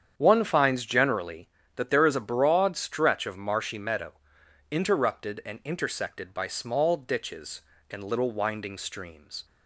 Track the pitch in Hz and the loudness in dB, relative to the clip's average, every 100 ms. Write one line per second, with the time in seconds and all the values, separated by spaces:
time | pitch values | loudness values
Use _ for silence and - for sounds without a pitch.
0 | _ _ 151 226 214 156 139 127 117 123 | _ _ 6 6 4 4 4 2 2 4
1 | 139 107 87 82 87 _ _ - 123 143 | 4 2 -4 -10 -16 _ _ -8 2 4
2 | 156 131 107 120 143 175 196 180 - - | 4 2 -2 2 4 4 2 -2 -8 0
3 | 151 104 110 92 101 107 - 110 104 107 | 2 2 -4 -6 -2 -2 -2 -8 -6 -6
4 | 82 _ _ _ _ _ _ 156 190 185 | -6 _ _ _ _ _ _ -4 0 2
5 | 120 - 107 104 113 110 139 170 123 - | 2 0 -10 -8 -12 -12 -10 -6 -6 -4
6 | 98 - 92 92 95 - 117 127 160 170 | -8 -8 -10 -6 -6 -8 -4 0 0 0
7 | 127 123 - 80 78 - _ _ _ 101 | -2 -6 -4 -12 -14 -16 _ _ _ -12
8 | 98 117 127 104 107 107 101 98 - - | -4 -2 -2 0 -4 -4 -10 -10 -12 -10
9 | 87 78 69 - - _ | -14 -16 -16 -16 -16 _